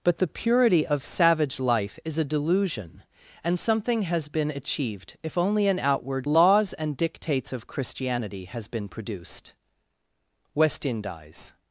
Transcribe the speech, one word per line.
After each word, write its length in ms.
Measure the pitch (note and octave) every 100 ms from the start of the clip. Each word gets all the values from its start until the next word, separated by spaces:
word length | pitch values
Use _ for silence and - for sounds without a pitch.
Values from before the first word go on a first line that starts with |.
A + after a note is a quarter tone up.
But 140 | - E3
the 100 | F3
purity 580 | - A#3 A#3+ A#3+ F3
of 200 | - D3
savage 540 | - - E3+ D#3+ D3 -
life 400 | B2+ A#2 G2+ -
is 140 | - D3+
a 80 |
delusion, 760 | C#3+ D3 D3+ F#3+ G3 - F2 F2+ _ _ - -
and 160 | E3+ F3+
something 440 | - A3 A3+ A#3
has 240 | F3 E3+ C#3+
been 200 | D#3 D3+
achieved 680 | C#3+ - - B2 G2 - -
if 160 | D#3+ F3+
only 300 | F#3 G#3 G3+
an 100 | F#3
outward 500 | C#3 C#3 C3+ C3+ C3+
laws 480 | D3+ F3+ G#3 G#3
and 240 | - D#3 C#3+
dictates 560 | E3 - - C3+ -
of 140 | B2+ -
Christianity 800 | - B2+ - B2+ B2 G#2+ G2 F#2
has 220 | A#2+ G#2+
been 200 | A2+ G#2
produced. 680 | - G#2 F#2+ F2 - - _ _ _ _ _ _ _ _ _ _
WEST 320 | D3 D#3 - C#3
INDIES. 680 | A2+ G2+ E2 D#2 - - _ _